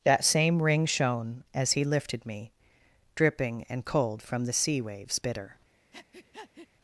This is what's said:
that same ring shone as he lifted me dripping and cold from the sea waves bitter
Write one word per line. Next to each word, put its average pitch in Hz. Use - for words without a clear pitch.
that -
same 160
ring 156
shone 120
as 135
he 143
lifted 143
me 107
dripping 127
and 123
cold 113
from 123
the 120
sea 151
waves 101
bitter 107